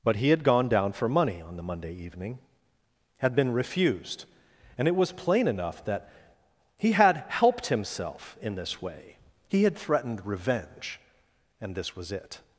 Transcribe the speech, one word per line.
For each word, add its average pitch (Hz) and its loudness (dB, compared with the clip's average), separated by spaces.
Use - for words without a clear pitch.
But 110 2
he 127 2
had 156 4
gone 123 4
down 101 2
for - -2
money 123 0
on 85 -12
the 85 -10
Monday 85 -6
evening, 90 -10
had 127 0
been 131 4
refused, 127 0
and 147 2
it 175 2
was 185 2
plain 208 0
enough 92 -4
that 101 -4
he 220 2
had 185 6
helped 240 2
himself - -4
in 104 -4
this - -8
way; 80 -12
he 196 2
had 196 2
threatened 120 -2
revenge, 101 -4
and 95 -8
this 90 -8
was 87 -10
it. - -10